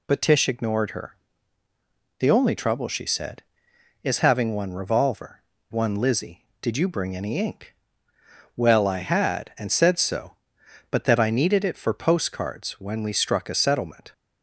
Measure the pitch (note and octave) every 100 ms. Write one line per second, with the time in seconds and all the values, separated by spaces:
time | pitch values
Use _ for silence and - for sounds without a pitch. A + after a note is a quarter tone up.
0 | - C3+ - D3+ - A#2+ A2+ A2 G#2+ -
1 | - _ _ _ _ _ _ _ _ _
2 | _ _ B2+ G#3+ B3 A2 A#2 B2+ A#2+ -
3 | - - D2+ - _ _ _ _ _ _
4 | - - D3+ B2 A2+ G#2+ G2 F2+ F#2 A2+
5 | C#3 A2+ - - _ _ _ A2+ A2 G2+
6 | C3 A#2+ - F2+ _ _ B2 A#2 F#3 G#2+
7 | F#2 F#2 G#2 C#3 G#3 - - _ _ _
8 | _ _ _ - _ - A#2+ A2 G2 F#2
9 | G2 F3+ D#3 F#2 - - G#2+ - E3+ F3
10 | - C2+ - _ _ _ _ - _ A#2+
11 | - A#2 A2 A2+ E3+ G3 F#3+ - - -
12 | - E3+ - - D#2+ - - - G2 A2
13 | G#2+ G#2 - F#2+ - - - C#3+ F2 -
14 | - _ _ _